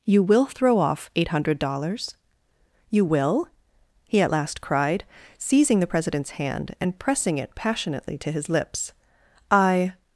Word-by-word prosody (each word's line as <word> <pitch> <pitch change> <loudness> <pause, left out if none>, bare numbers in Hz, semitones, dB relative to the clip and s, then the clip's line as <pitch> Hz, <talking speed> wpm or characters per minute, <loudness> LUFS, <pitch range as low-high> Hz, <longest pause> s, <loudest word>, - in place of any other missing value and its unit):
"You 205 -2 +6
WILL 220 +8 +5
throw 250 -5 +3
off 155 -4 -1
eight 170 0 +2
hundred 150 -2 -1
dollars 150 - -4 0.7
you 210 -3 +3
WILL?" 160 - +1 0.6
he 210 -4 +3
at 170 - +1
last 155 -1 -2
cried, 145 +6 0 0.4
seizing 270 -7 +4
the 175 0 -1
President's 160 -4 -3
hand 140 -4 -5
and 180 0 -2
pressing 200 - 0
it 130 - -8
passionately 170 - -4
to 150 - -6
his 150 +1 -5
lips. 160 -2 -2 0.6
"I 185 -2 +4
175 Hz, 150 wpm, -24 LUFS, 150-210 Hz, 0.7 s, You